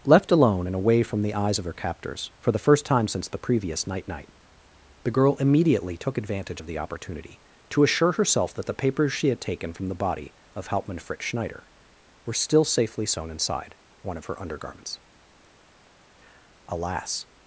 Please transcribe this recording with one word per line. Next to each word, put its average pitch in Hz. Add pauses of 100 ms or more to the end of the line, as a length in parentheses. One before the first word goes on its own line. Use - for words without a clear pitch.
Left 160
alone 110
and 90
away 113
from 107
the 104
eyes 104
of 90
her 82
captors -
for 117
the 104
first 147
time 117
since -
the -
previous 95
night 95
night, 80 (760)
the 120
girl 135
immediately 139
took -
advantage 98
of 82
the 82
opportunity 76 (300)
to 147
assure 165
herself 120
that -
the -
papers 135
she -
had 120
taken 85
from 95
the 92
body 85 (200)
of 95
Hauptmann 98
Fritz -
Schneider - (640)
were -
still 156
safely 113
sewn 80
inside 82 (280)
one 85
of -
her -
undergarments. 73 (1700)
Alas! 87 (220)